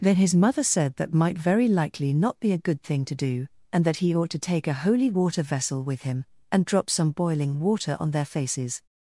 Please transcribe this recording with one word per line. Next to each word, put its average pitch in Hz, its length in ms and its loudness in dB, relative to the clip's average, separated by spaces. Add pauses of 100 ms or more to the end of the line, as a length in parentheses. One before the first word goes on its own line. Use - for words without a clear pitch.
Then 196 140 4
his 185 180 4
mother 220 300 4
said 143 320 0
that 156 180 -4
might 165 240 2
very 185 300 2
likely 151 440 0
not 175 280 0
be 220 120 0
a 180 60 0
good 165 240 -2
thing 139 240 -2
to - 80 -8
do, 131 320 -4 (260)
and 170 140 2
that 160 120 2
he 175 180 0
ought 170 160 0
to 160 80 -6
take 175 280 -2
a 151 60 0
holy 220 380 2
water 180 320 0
vessel 139 400 -4
with 135 180 -4
him, 131 240 -4 (260)
and 190 140 2
drop - 240 0
some 156 220 0
boiling 147 480 -2
water 165 400 -2
on 156 100 -2
their 147 160 0
faces. 131 560 -6 (240)